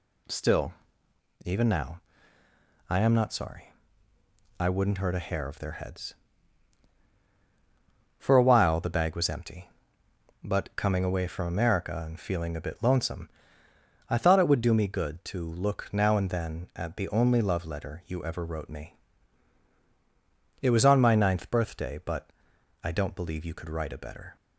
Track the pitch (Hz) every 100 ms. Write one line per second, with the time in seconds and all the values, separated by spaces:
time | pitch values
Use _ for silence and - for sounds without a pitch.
0 | _ _ - - - 90 73 - _ _
1 | _ _ _ _ 90 98 117 85 69 85
2 | _ _ _ _ _ _ _ _ _ 92
3 | 113 117 110 - - - - _ _ _
4 | _ _ _ _ _ _ 90 92 98 95
5 | 95 90 - 82 69 - 76 - - -
6 | - - _ _ _ _ _ _ _ _
7 | _ _ _ _ _ _ _ _ _ _
8 | _ _ - 131 123 120 87 82 87 87
9 | 80 85 82 78 - 85 - _ _ _
10 | _ _ _ _ 101 98 - - 101 92
11 | 92 92 90 - 87 87 117 95 - 82
12 | 80 80 - 90 85 82 80 - 117 131
13 | - - 82 _ _ _ _ _ _ _
14 | _ 120 170 190 160 139 117 110 101 98
15 | 76 80 - 92 82 85 101 98 - 101
16 | 104 107 95 90 82 80 85 - 87 90
17 | 98 110 123 120 104 85 82 73 73 78
18 | - 90 82 82 82 80 - 73 76 _
19 | _ _ _ _ _ _ _ _ _ _
20 | _ _ _ _ _ _ 131 117 135 139
21 | 120 110 101 92 - 120 113 - 64 73
22 | - 78 - _ _ _ _ _ 82 82
23 | 95 85 85 78 82 80 80 80 78 62
24 | 58 - 90 - _